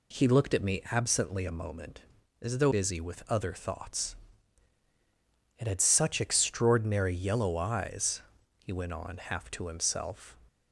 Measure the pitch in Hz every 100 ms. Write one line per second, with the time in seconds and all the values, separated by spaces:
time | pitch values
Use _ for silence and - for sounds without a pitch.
0 | _ - 131 131 139 113 98 95 - 117
1 | 120 - 104 95 90 82 85 78 80 -
2 | - _ _ _ 117 127 143 104 92 87
3 | 85 - - 113 95 85 - - - -
4 | - - - - _ _ _ _ _ _
5 | _ _ _ _ _ _ 113 95 - -
6 | 160 - 107 - - - 117 117 107 101
7 | 92 87 95 120 101 82 90 113 - -
8 | - - - _ _ _ - 90 87 80
9 | 85 87 - 87 - - 87 85 - -
10 | 82 107 - - - _ _